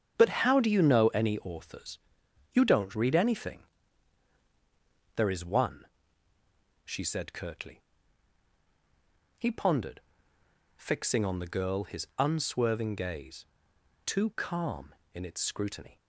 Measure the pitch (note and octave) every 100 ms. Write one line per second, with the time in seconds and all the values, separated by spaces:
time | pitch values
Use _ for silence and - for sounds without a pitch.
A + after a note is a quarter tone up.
0 | _ - G#3+ - B3 C4+ A3+ G#3 D#3 B2
1 | A2 G#2 A2+ G#2 F#2 E2 - - - -
2 | _ _ _ _ _ B3 B3 B2+ G2 G#2+
3 | B2 D#3+ A#3 A3+ - - - _ _ _
4 | _ _ _ _ _ _ _ _ _ _
5 | _ - G#2 F#2 E2+ G#2+ B2 C#2 - _
6 | _ _ _ _ _ _ _ _ - -
7 | F2+ F#2+ F2 - F2 D#2 - - _ _
8 | _ _ _ _ _ _ _ _ _ _
9 | _ _ _ _ A#3 A3+ F#3+ D3 D2+ -
10 | _ _ _ _ _ _ _ _ - C#3+
11 | - A#2 G2+ F2+ F2 G2 F#2 G2 G2+ E2+
12 | - - C#3+ D#3+ - - A#2 A2+ A2 G2+
13 | F2+ D#2+ D#2 - - _ _ _ _ _
14 | - - G#3+ - - E3+ E3 E2+ C2+ -
15 | _ F2+ F2+ - - - G2+ - - _